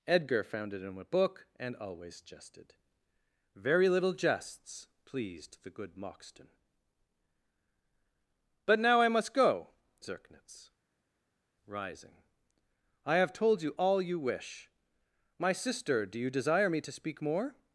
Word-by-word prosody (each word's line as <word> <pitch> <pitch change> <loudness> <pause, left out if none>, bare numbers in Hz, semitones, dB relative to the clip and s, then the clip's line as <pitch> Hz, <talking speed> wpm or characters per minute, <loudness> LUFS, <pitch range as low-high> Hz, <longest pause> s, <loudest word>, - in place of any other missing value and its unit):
Edgar 170 -5 +2
found 105 -2 -8
it 100 - -8
in 95 0 -11
a 95 - -14
book 190 +1 0
and 125 0 -8
always 85 -5 -13
jested. - - -21 0.8
Very 180 - +4
little 185 0 +2
jests 180 -2 -3 0.2
pleased 105 -10 -10
the - - -14
good - - -14
Moxton. - - -15 2.2
But 215 +2 +6
now 235 +1 +6
I 235 - +6
must 220 -1 0
go," 260 0 +3 0.3
Zirknitz, - - -15 1.0
rising. - - -11 0.8
"I 155 +5 +2
have 185 0 +4
told 220 -3 +3
you 150 - -5
all 190 +1 +3
you 175 -2 -3
wish. 130 -4 -6 0.7
My 180 +3 +2
sister, 240 - -2
do 105 +5 -11
you 125 +2 -3
desire 155 +9 +2
me 160 -2 -1
to 145 0 -12
speak 155 +2 -9
more? 175 - -3
170 Hz, 130 wpm, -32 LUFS, 125-190 Hz, 2.2 s, But